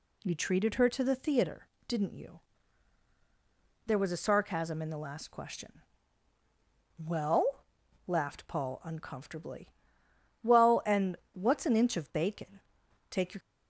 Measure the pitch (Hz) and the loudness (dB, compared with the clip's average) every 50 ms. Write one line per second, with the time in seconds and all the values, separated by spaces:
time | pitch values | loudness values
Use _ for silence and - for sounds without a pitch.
0 | _ _ _ _ - 180 170 - - - 185 190 202 220 - - 247 247 - - | _ _ _ _ -4 -4 -2 -2 0 0 2 2 2 0 2 4 2 2 2 0
1 | 254 254 262 254 - 311 285 262 190 160 - - - _ _ _ _ - 240 214 | 0 0 0 0 -2 0 2 2 2 2 -2 -12 -18 _ _ _ _ -4 -2 -2
2 | 202 175 - 143 147 - 180 175 _ _ _ _ _ _ _ _ _ _ _ _ | -2 -2 -4 -12 -14 -14 -16 -20 _ _ _ _ _ _ _ _ _ _ _ _
3 | _ _ _ _ _ _ _ _ _ _ _ _ _ _ _ _ _ - 220 202 | _ _ _ _ _ _ _ _ _ _ _ _ _ _ _ _ _ -2 0 0
4 | 196 180 175 160 - - 208 208 202 - 196 165 165 165 160 160 160 156 160 151 | 2 0 -2 -2 0 2 2 2 2 0 -4 -4 -4 -4 -4 -6 -6 -6 -6 -8
5 | 151 143 143 151 - - - - 139 143 - - - - _ - _ _ _ _ | -8 -10 -10 -12 -12 -14 -14 -14 -12 -12 -12 -14 -14 -18 _ -20 _ _ _ _
6 | _ _ _ _ _ _ _ _ _ _ _ _ _ _ _ _ _ _ _ - | _ _ _ _ _ _ _ _ _ _ _ _ _ _ _ _ _ _ _ -12
7 | 160 160 170 160 151 151 160 233 392 539 - - _ _ _ _ _ _ _ _ | -8 -4 -4 -2 0 2 2 4 2 2 -2 -4 _ _ _ _ _ _ _ _
8 | _ - 175 165 147 143 - - - - - 156 139 131 131 - - 165 160 156 | _ -2 -2 -2 -2 -2 -8 -14 -16 -6 -4 -4 -4 -4 -6 -8 -10 -10 -10 -10
9 | - - - 127 139 - - 160 170 151 127 - - - _ _ _ _ _ _ | -10 -10 -12 -12 -12 -12 -14 -12 -10 -10 -12 -12 -14 -18 _ _ _ _ _ _
10 | _ _ _ _ _ _ _ _ - 220 240 233 233 233 233 - - 214 208 202 | _ _ _ _ _ _ _ _ 2 6 6 8 8 8 6 4 2 2 2 2
11 | 196 190 180 - _ _ _ 180 185 226 302 - - 320 226 220 240 240 - 170 | 2 0 -2 -6 _ _ _ 0 2 2 2 2 2 2 4 4 4 2 0 -4
12 | 151 - - 156 156 - - - - _ 101 101 _ _ _ _ _ _ _ _ | -6 -4 -2 0 0 0 -2 -6 -16 _ -18 -20 _ _ _ _ _ _ _ _
13 | _ _ - 190 180 - - 190 _ _ _ _ _ | _ _ -2 -2 -2 -2 -6 -16 _ _ _ _ _